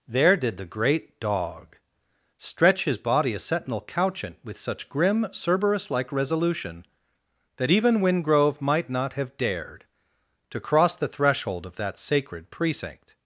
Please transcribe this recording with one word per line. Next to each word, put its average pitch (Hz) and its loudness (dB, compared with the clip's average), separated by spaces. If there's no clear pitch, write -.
There 143 4
did 123 -2
the 95 -8
great 117 -2
dog 85 -4
stretch - 2
his 131 0
body 127 0
a 98 -6
sentinel 131 -4
couchant 180 -4
with 107 -10
such - -6
grim 196 0
Cerberus 196 0
like 127 -2
resolution, 139 -2
that 127 0
even 220 4
Wingrove 151 4
might 147 0
not 127 -2
have 135 -6
dared 90 -4
to - -8
cross 160 2
the 139 -2
threshold 110 0
of 90 -14
that 101 -6
sacred 139 -2
precinct? - -6